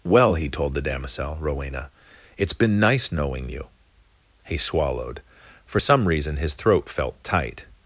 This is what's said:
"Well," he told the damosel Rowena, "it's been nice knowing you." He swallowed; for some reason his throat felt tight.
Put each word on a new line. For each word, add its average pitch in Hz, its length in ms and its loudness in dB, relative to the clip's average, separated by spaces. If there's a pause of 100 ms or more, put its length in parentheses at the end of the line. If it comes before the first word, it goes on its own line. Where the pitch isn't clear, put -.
"Well," 104 300 6
he 80 160 -2
told 71 240 -4
the 69 80 -2
damosel 67 580 -6
Rowena, 67 520 -6 (460)
"it's 98 160 -2
been 104 260 2
nice 120 320 2
knowing 67 380 -4
you." - 180 -10 (800)
He 78 100 -4
swallowed; 64 640 -2 (440)
for - 160 0
some 135 280 4
reason 76 300 0
his 78 160 -2
throat - 340 2
felt - 360 -6
tight. 67 420 -4 (200)